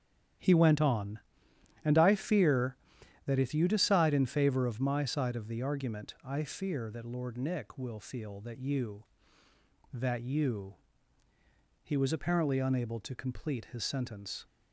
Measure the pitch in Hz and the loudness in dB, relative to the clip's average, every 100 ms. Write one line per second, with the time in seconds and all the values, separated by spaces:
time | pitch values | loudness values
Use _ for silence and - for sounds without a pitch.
0 | _ _ _ _ - 170 165 151 151 113 | _ _ _ _ 4 8 8 6 4 0
1 | 101 107 _ _ _ _ _ _ 151 151 | -4 -10 _ _ _ _ _ _ 2 6
2 | 170 208 - 208 170 131 127 - _ _ | 6 4 2 4 4 4 0 -6 _ _
3 | - _ - 135 131 151 170 208 - 190 | -20 _ -2 0 2 2 2 2 2 4
4 | 160 143 127 147 143 131 123 110 139 143 | 4 4 2 2 2 2 -2 0 -2 0
5 | 139 - 127 117 107 117 131 143 131 107 | -2 -2 -2 -4 -6 -6 -4 -4 -4 -6
6 | 110 - 131 139 147 - 196 147 110 117 | -10 -14 -6 -6 -6 -6 -4 -4 -4 -8
7 | 117 123 123 117 143 175 - - 123 110 | -8 -6 -6 -4 -4 -4 -8 -8 -8 -8
8 | - 127 107 101 110 117 131 143 113 101 | -10 -10 -8 -10 -10 -8 -2 -2 -2 -8
9 | - _ _ _ _ _ _ _ _ 120 | -18 _ _ _ _ _ _ _ _ -6
10 | 127 120 120 147 143 107 98 - _ _ | -4 -4 -2 -2 0 -2 -8 -16 _ _
11 | _ _ _ _ _ _ _ _ - 156 | _ _ _ _ _ _ _ _ -4 0
12 | 135 151 - 175 151 135 131 131 117 113 | 0 0 0 0 2 0 2 0 -2 -6
13 | - 127 131 - - 123 - 120 - 135 | -8 -6 -6 -4 -4 -6 -6 -8 -6 -4
14 | 123 101 101 - - _ _ | -6 -8 -10 -12 -14 _ _